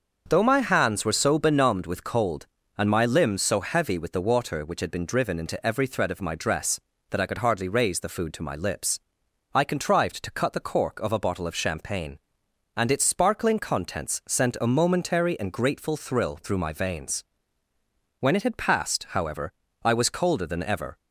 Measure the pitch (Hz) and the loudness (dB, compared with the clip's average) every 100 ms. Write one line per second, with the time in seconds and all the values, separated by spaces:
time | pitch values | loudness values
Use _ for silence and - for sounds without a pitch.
0 | _ _ - 165 233 269 214 180 123 104 | _ _ 2 4 6 4 4 4 4 2
1 | 110 104 143 156 156 143 131 98 85 87 | 0 2 2 4 4 4 4 2 -4 -8
2 | - 120 98 73 - _ _ - 104 107 | -2 0 0 -4 -12 _ _ 0 2 4
3 | 120 127 120 98 - 107 - 170 156 87 | 4 4 4 2 0 0 0 -2 0 -2
4 | 80 92 95 123 - 80 76 87 90 87 | -2 -2 2 0 0 -6 -6 -6 -4 -4
5 | 87 123 113 82 80 - 113 113 135 - | -2 0 0 -4 -4 -4 -2 -2 -2 0
6 | 95 92 87 80 113 85 - - _ _ | -2 -2 -4 -2 -2 -2 -2 -6 _ _
7 | _ - 92 95 117 101 92 113 113 85 | _ -2 -2 0 0 0 0 0 0 -2
8 | - - 82 - 76 71 98 - - - | -6 -6 -6 -6 -8 -4 -4 -4 -4 -6
9 | _ _ _ _ _ 131 143 147 - 190 | _ _ _ _ _ -2 0 -2 2 2
10 | 107 - - - 165 - - 175 85 - | 2 -4 -12 -4 -2 -4 -2 0 0 -2
11 | 101 107 92 90 85 - 98 80 - 101 | -2 0 0 -2 -4 -2 -2 -4 -6 -6
12 | 76 71 _ _ _ _ _ - 117 139 | -6 -12 _ _ _ _ _ -2 0 2
13 | - - 180 214 226 220 - 123 87 - | 0 2 2 4 2 0 0 -2 -2 -8
14 | 69 - - - 123 - 120 131 175 180 | -6 -8 -4 0 0 2 2 4 4 2
15 | 175 175 175 - 98 - 123 - - 151 | 0 0 0 -2 -4 0 0 0 -4 -6
16 | - 123 85 73 - 98 80 78 92 80 | -2 0 0 -4 -2 -2 0 -2 -4 -4
17 | 64 - _ _ _ _ _ _ _ _ | -6 -8 _ _ _ _ _ _ _ _
18 | _ _ 131 190 247 - - 113 - - | _ _ 2 2 0 -2 0 0 0 -6
19 | - 98 80 73 73 _ _ _ 117 117 | -4 -2 -2 -4 -8 _ _ _ 0 2
20 | 117 - 180 135 85 85 90 101 71 - | 0 0 0 0 -2 -4 -2 -4 -6 -12
21 | _ | _